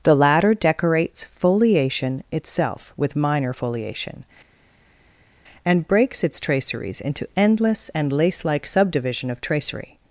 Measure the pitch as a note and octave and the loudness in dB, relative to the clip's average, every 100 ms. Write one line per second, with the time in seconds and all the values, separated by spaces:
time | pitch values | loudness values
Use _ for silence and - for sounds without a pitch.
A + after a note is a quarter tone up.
0 | - C#3+ C#3+ D#3 G3+ A3 E3 D#3 E3+ D#3+ | 4 4 4 4 2 2 0 0 0 0
1 | E3 - - - F3+ G3 A#3 F#3 C3 - | -2 -4 -8 0 2 4 4 4 2 -2
2 | C3 C3 - D#3+ - - C#3 - - - | -4 -6 -6 -8 -4 -2 -2 -6 -16 -6
3 | C#3+ D3 D3 D3 B2+ B2 B2 A#2+ G#2+ - | -4 0 0 0 -2 -4 -6 -4 -8 -8
4 | - - - _ _ _ _ _ _ _ | -10 -12 -20 _ _ _ _ _ _ _
5 | _ _ _ _ - - F3 F3+ D#3+ G3+ | _ _ _ _ -20 -6 0 0 2 2
6 | C4 - D#3+ - - C3+ - A2+ - - | 2 0 -2 -2 -2 -2 -2 -6 -8 -6
7 | C3+ D3 - - G#3 A3 A3 A3 - D#3 | -4 -4 -4 0 2 2 2 0 0 -2
8 | D3 C#3 F3 - E3 D3 - F#3+ G3 D3 | -2 2 2 0 -2 -2 0 2 2 0
9 | B2+ A#2+ B2+ B2 - D3+ - A2+ - _ | -4 -4 -6 -6 -4 -2 -2 -4 -14 _
10 | _ | _